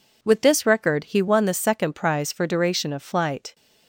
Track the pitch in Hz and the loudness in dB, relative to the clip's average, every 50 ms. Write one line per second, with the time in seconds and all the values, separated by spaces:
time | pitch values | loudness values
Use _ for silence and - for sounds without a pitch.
0 | _ _ _ _ _ 214 220 214 - 277 302 - - 220 220 220 - 170 151 147 | _ _ _ _ _ 0 2 4 4 4 4 4 2 2 2 2 2 -2 -2 -2
1 | - - - 202 190 190 208 220 214 190 180 - - 214 220 - 185 156 147 - | -4 -2 -2 -2 2 2 2 2 2 0 -2 0 -2 -2 0 0 -2 -4 -4 -4
2 | - 170 151 147 147 - - - 175 160 175 170 175 175 180 - - 151 143 139 | -2 -2 -2 -2 -4 -6 -4 -6 -4 -2 0 0 0 0 -2 -4 -6 -6 -8 -8
3 | - - - 180 170 151 139 - _ - _ _ _ _ _ _ _ | -10 -6 -4 -2 -2 -2 -4 -8 _ -18 _ _ _ _ _ _ _